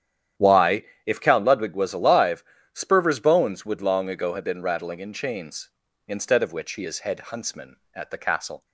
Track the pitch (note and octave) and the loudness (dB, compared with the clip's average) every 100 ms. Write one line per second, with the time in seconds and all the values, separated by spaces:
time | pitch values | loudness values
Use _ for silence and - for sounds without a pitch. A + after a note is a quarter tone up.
0 | _ _ _ _ G2 F#2+ F2 G#2 - _ | _ _ _ _ 6 8 6 0 -6 _
1 | - G#2+ D#3 B2 G#2 B2+ G#2+ F2+ F#2+ F#2 | -6 0 4 4 4 2 0 -4 -4 0
2 | A2+ E3+ F#2 E2+ _ _ _ - - F#3+ | 4 4 2 -2 _ _ _ -16 0 2
3 | E3+ C3 D3+ F3 B2 F2+ G#2+ G#2 G2 F#2+ | 2 0 2 4 2 -6 -8 -2 0 0
4 | F#2+ F#2 F2+ F#2+ F#2 F2+ F2+ E2+ E2+ F2 | -2 -4 -4 -4 -6 -6 -4 -4 -6 -10
5 | G2+ G2+ C#3 A2 D#2 - - _ _ _ | -12 -8 -8 -8 -10 -16 -18 _ _ _
6 | - G2+ - A#2+ G2 E2 - - E2+ - | -12 -10 0 2 2 -6 -8 -8 -8 -8
7 | G2+ F#2 - A#2 - D2+ C2 C2 _ - | -8 -8 -8 -10 -10 -12 -18 _ _ -16
8 | - - - D#2+ - D2+ _ | -12 -6 -4 -4 -6 -16 _